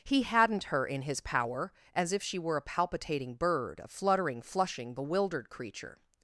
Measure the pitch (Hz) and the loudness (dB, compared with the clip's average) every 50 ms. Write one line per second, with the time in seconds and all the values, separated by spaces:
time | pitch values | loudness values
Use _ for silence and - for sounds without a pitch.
0 | _ - 277 277 233 - 233 226 226 226 220 196 - - - 139 127 - 139 135 | _ 2 2 2 2 4 6 6 6 6 4 -2 -2 0 0 0 0 0 -2 -4
1 | 135 147 139 - _ - - 131 120 117 123 127 170 196 _ _ _ - _ - | -4 -4 -6 -6 _ 0 0 2 2 2 -2 -4 -6 -6 _ _ _ -4 _ -2
2 | 180 165 196 202 - - - 180 160 165 156 143 - - - - 175 180 - 156 | 0 0 -2 -2 -2 -4 -6 -4 -2 0 -2 -2 -2 -2 2 2 2 2 0 -6
3 | - - 156 139 131 127 120 120 165 175 170 139 120 87 73 - - - - - | -4 -2 -2 -2 -2 -6 -4 0 2 2 2 2 0 -4 -6 -10 -14 -14 -10 0
4 | 190 196 190 190 180 151 123 117 - - - 190 185 185 - - 120 120 123 127 | 4 4 4 4 4 0 -2 -4 -10 -4 0 0 0 0 -2 -8 -8 -8 -6 -6
5 | 135 147 170 196 202 190 165 139 107 _ - - 127 104 - - - - - _ | -4 0 2 0 2 0 -2 -6 -6 _ -12 -10 -10 -10 -10 -12 -14 -14 -16 _
6 | _ _ _ _ | _ _ _ _